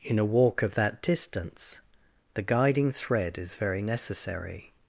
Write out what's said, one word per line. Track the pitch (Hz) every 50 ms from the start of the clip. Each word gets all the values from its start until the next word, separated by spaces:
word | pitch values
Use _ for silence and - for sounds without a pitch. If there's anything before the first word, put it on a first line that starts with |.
| -
In | - 117
a | 107 107
walk | 104 110 120 127 120 - - 113
of | 101 -
that | - 107 104 - -
distance, | - - 175 - - - - 98 87 - - - - - - - _ _ _ _ _ _ _ _ _ _ _
the | -
guiding | 98 - 123 120 131 139 135 143 143 139
thread | 127 - - - 123 110 92 85 82 87
is | 87 87 -
very | - 107 98 92 98
necessary. | 104 107 113 117 - - 101 - - - 92 87 87 90 90 92 - - _ _ _